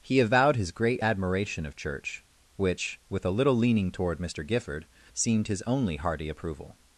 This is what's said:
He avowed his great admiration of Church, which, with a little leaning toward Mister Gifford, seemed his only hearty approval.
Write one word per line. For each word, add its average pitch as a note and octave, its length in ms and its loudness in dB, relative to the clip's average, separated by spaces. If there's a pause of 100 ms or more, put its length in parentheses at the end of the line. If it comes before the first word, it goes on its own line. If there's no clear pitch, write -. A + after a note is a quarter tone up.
He C3 160 4
avowed B2+ 360 6
his F#2+ 160 0
great A#2+ 300 0
admiration F#2+ 640 0
of C#2+ 100 -8
Church, - 480 -8 (320)
which, - 540 -2
with F#2+ 160 -4
a F#2 100 0
little C3 200 4
leaning A2+ 360 2
toward F2 300 -2
Mister E2 240 -8
Gifford, D#2+ 420 -4 (260)
seemed A2 340 0
his G2+ 220 -2
only A#2 300 0
hearty D#2 300 -4
approval. D2+ 480 -8 (220)